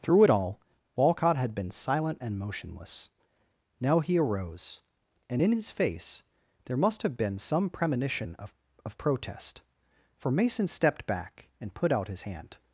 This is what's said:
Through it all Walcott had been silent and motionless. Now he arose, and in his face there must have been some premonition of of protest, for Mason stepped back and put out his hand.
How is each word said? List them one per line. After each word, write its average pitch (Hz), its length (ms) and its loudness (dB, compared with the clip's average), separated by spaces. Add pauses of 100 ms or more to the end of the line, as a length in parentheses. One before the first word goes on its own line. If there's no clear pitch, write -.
Through 196 220 6
it 208 80 8
all 104 300 2 (360)
Walcott 165 420 4
had 127 180 -2
been 95 160 -4
silent 156 480 -2
and 107 180 -4
motionless. - 720 -8 (720)
Now 147 220 4
he 175 180 2
arose, 95 600 -2 (480)
and 123 120 0
in 185 120 4
his 226 180 -2
face - 540 -2 (420)
there 127 120 -2
must 208 260 2
have 147 120 -2
been 101 220 0
some 180 320 0
premonition 135 680 -2
of - 180 -14 (300)
of - 140 -10
protest, - 640 -4 (540)
for - 160 -4
Mason 214 340 2
stepped - 400 0
back - 440 -6 (100)
and 107 140 -8
put 165 180 0
out 104 160 0
his 98 160 -8
hand. 87 380 -12 (140)